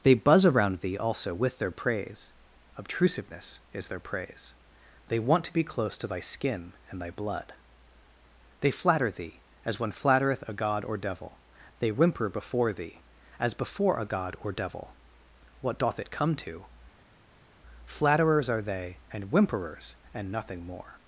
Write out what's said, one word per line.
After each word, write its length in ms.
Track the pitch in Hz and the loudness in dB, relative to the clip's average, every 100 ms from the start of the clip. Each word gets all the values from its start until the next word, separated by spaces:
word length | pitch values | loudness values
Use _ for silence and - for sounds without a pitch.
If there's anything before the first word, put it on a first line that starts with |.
They 120 | 135 | 8
buzz 300 | 120 147 180 | 6 8 8
around 340 | 185 127 101 92 | 8 6 4 0
thee 180 | 95 95 | -2 -2
also 380 | 113 110 101 | -2 -2 -4
with 240 | 87 127 - | 0 -2 0
their 100 | 98 | -4
praise: 640 | - 127 110 - 107 - - - - - | -2 -2 -2 -6 -10 -12 -14 -20 -20 -18
obtrusiveness, 840 | - 101 - 180 - 95 85 - - - | -16 -8 2 2 2 -8 -10 -10 -10 -10
is 160 | 98 90 | -10 -6
their 120 | 90 | -8
praise. 560 | - 98 90 - - - - - - - - | -6 -6 -6 -10 -12 -14 -20 -20 -20 -20 -4
They 100 | 117 | -2
want 240 | 113 165 | 4 2
to 80 | - | 2
be 100 | 165 | -2
close 320 | 156 - 107 - | -2 -2 -4 -4
to 100 | 101 | -6
thy 140 | 92 | -2
skin 520 | - - 139 98 87 - - | -2 0 -2 -4 -8 -18 -12
and 100 | 92 | -10
thy 120 | 87 | -8
blood. 420 | 90 104 90 - - - - - - - _ - - - - | -6 -4 -4 -8 -20 -20 -20 -20 -20 -20 _ -20 -20 -20 -2
They 100 | 147 | -2
flatter 400 | - 185 160 120 | 2 2 2 0
thee, 320 | - 85 - - - | -2 -12 -12 -20 -8
as 160 | - 104 | -6 -2
one 120 | 113 | -4
flattereth 520 | - 143 131 135 127 - | 0 4 4 4 -2 -6
a 60 | |
God 300 | 104 107 104 | -4 -2 -2
or 120 | 107 107 | -4 -4
devil; 440 | 104 92 - - - - - - | -4 -6 -12 -16 -20 -20 -20 -2
they 140 | 117 | -2
whimper 380 | 107 170 - 107 | 4 4 4 -4
before 440 | 113 - 123 117 | -4 -2 0 0
thee, 300 | 95 82 - - - - - | 0 -10 -12 -20 -20 -20 -4
as 140 | 120 | -2
before 460 | - 127 - 196 - | -2 -6 0 2 2
a 60 | |
God 320 | 104 98 92 - | -2 -4 -4 -6
or 140 | 107 | -6
devil. 420 | 95 92 85 - - - - - - - - | -4 -6 -6 -14 -18 -20 -20 -20 -20 -20 -6
What 200 | 131 113 | -4 0
doth 200 | 117 - | -2 -2
it 120 | 101 | -10
come 240 | - 151 147 | -2 0 0
to! 220 | - 82 - - - - - - - - - - - - - | -6 -12 -16 -20 -20 -20 -20 -20 -20 -20 -20 -20 -20 -20 -16
Flatterers 640 | - 147 151 160 151 123 | 0 4 6 6 4 2
are 120 | 110 | -2
they, 360 | 104 95 90 92 - | -2 -4 -6 -12 -12
and 140 | 107 98 | -10 2
whimperers, 680 | 156 202 104 82 - - - - | 4 4 2 -4 -8 -12 -12 -12
and 200 | 117 98 | -10 -6
nothing 340 | 107 - 90 87 | -6 -6 -10 -10
more. 340 | 92 - - | -12 -14 -18